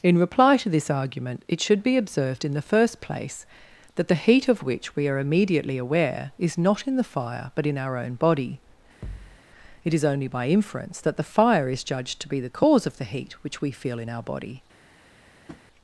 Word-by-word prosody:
In 175 -1 +6
reply 255 +11 +6
to 235 -3 -3
this 155 -3 0
argument, 130 -3 -4
it 170 -2 -2
should 210 -2 +3
be 255 +2 +3
observed 145 - -1
in 150 -2 -3
the 150 - -2
first 225 +8 +2
place - - -9 0.5
that 175 - -1
the 180 - +4
heat 235 - +5
of 250 -4 +3
which 125 -2 -5
we 145 0 0
are 135 -1 -1
immediately 150 -2 +1
aware 145 +2 -1
is 170 -1 -2
not 200 +8 +2
in 270 - 0
the 250 - +2
fire 125 - -7
but 155 -1 -2
in 145 -1 -1
our 130 -1 -4
own 125 0 -7
body. 145 -2 +1 1.3
It 165 -1 0
is 155 -1 +2
only 140 -2 +1
by 125 0 -4
inference 195 -1 -1
that 155 - -2
the 155 - -2
fire 215 - +4
is 130 -1 -4
judged 130 -3 -5
to - - -8
be 140 -1 -3
the 125 - -8
cause 275 - +4
of 145 - -5
the 135 - -7
heat 135 +1 -9
which 150 - -9
we 145 -2 -2
feel 120 -2 -7
in 115 0 -9
our 115 0 -8
body. 70 -5 -10
150 Hz, 210 wpm, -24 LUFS, 130-195 Hz, 1.3 s, In